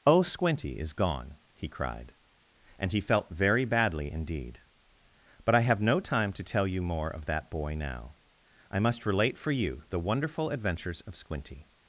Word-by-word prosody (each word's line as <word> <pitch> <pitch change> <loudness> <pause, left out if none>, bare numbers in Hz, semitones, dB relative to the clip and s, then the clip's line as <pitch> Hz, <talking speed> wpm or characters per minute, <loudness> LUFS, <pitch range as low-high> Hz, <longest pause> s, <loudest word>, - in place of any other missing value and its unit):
"Oh, 165 +6 +9
Squinty 165 - +1
is 75 0 -1
gone!" 75 -10 -1 0.2
he - - -7
cried, - - -7 0.7
and 95 +1 -2
he 105 - +2
felt 105 -2 +2
very 100 +9 +4
badly 105 -12 +2
indeed. 75 -6 -7 0.8
But 115 +1 +5
I 120 - +8
have 115 -3 +4
no 115 +12 +5
time 110 - +1
to 100 - -7
tell 100 +1 +1
you 95 -1 -2
more 80 -2 -2
of 80 -1 -10
that 80 -1 -3
boy 75 -1 -4
now. 65 -6 -7 0.6
I 95 - -1
must 115 +1 +2
relate 105 +4 +3
for 155 - -1
you 125 -5 -2
the 90 - -1
wonderful 150 - -1
adventures 95 - -3
of - - -14
Squinty. 70 +3 -8
95 Hz, 175 wpm, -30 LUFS, 80-115 Hz, 0.8 s, Oh